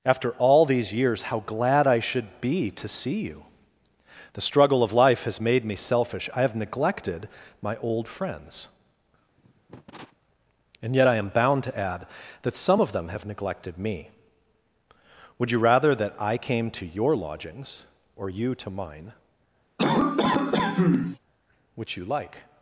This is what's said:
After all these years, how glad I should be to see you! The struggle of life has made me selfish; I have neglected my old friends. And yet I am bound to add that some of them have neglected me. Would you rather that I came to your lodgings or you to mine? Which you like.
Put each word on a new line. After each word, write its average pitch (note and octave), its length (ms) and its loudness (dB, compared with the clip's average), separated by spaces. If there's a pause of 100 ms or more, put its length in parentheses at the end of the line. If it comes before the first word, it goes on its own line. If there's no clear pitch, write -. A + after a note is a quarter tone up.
After C3 280 2
all C#3 320 6
these B2 300 0
years, A#2+ 300 0
how A2+ 220 -4
glad B2+ 400 2
I B2 140 4
should A2 400 -6
be B2+ 320 -2
to - 160 -12
see - 320 -6
you! D2+ 240 -10 (880)
The G2+ 80 -8
struggle C#3 400 4
of G#2+ 120 2
life B2 300 6
has - 160 -6
made A#2 260 2
me G#2 100 -4
selfish; - 580 -2
I B2 60 -2
have B2 160 0
neglected G#2+ 720 -4 (320)
my G#2 180 -4
old A2+ 300 -4
friends. D#2+ 600 -10 (2250)
And A#2 140 -4
yet C3 120 8
I B2 120 6
am G2 120 -2
bound B2+ 360 2
to B2+ 140 -6
add F#2 280 -6 (340)
that B2 140 -2
some G3 260 4
of G#3 140 0
them E2+ 160 -4
have E2+ 160 -10
neglected G2 520 -8
me. F#2+ 340 -6 (1300)
Would A#2+ 120 0
you A#2 80 2
rather B2+ 360 6
that G#2 240 -2
I G#2+ 180 -2
came A#2 340 -2
to - 140 -10
your G#2 300 0
lodgings E2 680 -10 (300)
or G2 140 -8
you A2+ 260 -4
to - 140 -12
mine? F2+ 440 -12 (2500)
Which A2 220 -10
you F2+ 100 -10
like. B2 420 -6 (140)